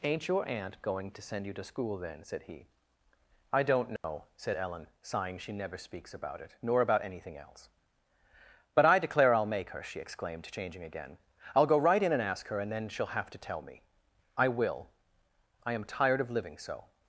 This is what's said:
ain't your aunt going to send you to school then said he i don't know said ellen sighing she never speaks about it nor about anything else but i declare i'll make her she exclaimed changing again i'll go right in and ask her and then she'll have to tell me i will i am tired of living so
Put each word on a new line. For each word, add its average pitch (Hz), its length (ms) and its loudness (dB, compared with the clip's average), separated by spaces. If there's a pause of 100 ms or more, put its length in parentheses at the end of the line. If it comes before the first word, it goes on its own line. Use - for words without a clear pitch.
ain't 156 240 -2
your 185 200 2
aunt 101 340 -6
going 95 300 -2
to - 100 -14
send 101 240 -6
you 98 80 -8
to 98 100 -8
school 107 360 -4
then 80 240 -8
said - 200 -8
he 78 220 -14 (880)
i 135 80 4
don't 127 300 2
know 80 320 -6 (120)
said 101 220 -4
ellen 87 320 -6 (140)
sighing 95 380 -4
she - 120 -10
never 98 260 -6
speaks - 360 -14
about 73 260 -10
it - 220 -16
nor 120 180 2
about 113 240 4
anything 92 320 -10
else - 320 -18 (1080)
but 147 100 8
i 170 120 8
declare 147 380 6
i'll 107 100 4
make 104 260 -2
her 73 120 -10
she - 160 -10
exclaimed 82 500 -8
changing 90 360 -8
again 78 320 -10 (360)
i'll 143 120 8
go 151 120 6
right 170 240 6
in 175 120 4
and 127 80 4
ask 98 260 -2
her 104 140 -2
and 104 100 -4
then 110 160 -4
she'll 110 240 -4
have 110 200 -4
to - 60 -14
tell 85 240 -6
me 67 200 -16 (560)
i 127 100 6
will 110 420 0 (760)
i 120 80 -2
am 110 100 -4
tired 131 380 2
of 120 100 -2
living 92 260 -2
so 64 280 -10 (220)